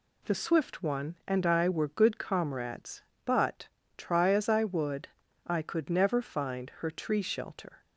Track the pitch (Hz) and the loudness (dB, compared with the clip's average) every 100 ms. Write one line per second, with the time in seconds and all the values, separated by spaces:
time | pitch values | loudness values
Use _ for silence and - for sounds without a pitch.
0 | _ _ - 196 - 330 - - 165 139 | _ _ -4 -4 2 2 2 -6 -4 -2
1 | 143 175 - 196 175 170 175 170 151 - | -4 -8 -2 0 2 2 2 2 -2 4
2 | 220 - - 190 156 131 120 - - - | 4 4 -2 -2 0 -4 -6 -8 -12 -18
3 | _ _ - 247 131 - - _ _ - | _ _ 0 2 2 -2 -20 _ _ -20
4 | - 170 180 202 208 220 220 175 147 143 | -2 2 4 2 2 0 2 0 -2 -4
5 | - _ _ _ - 170 156 165 143 175 | -8 _ _ _ -4 -2 -2 -4 0 2
6 | 196 240 - - 139 127 127 - 160 - | 4 2 -2 -4 -2 -4 -8 -6 -6 -6
7 | - 214 - - - - - - _ | -2 -2 -2 -6 -8 -12 -20 -20 _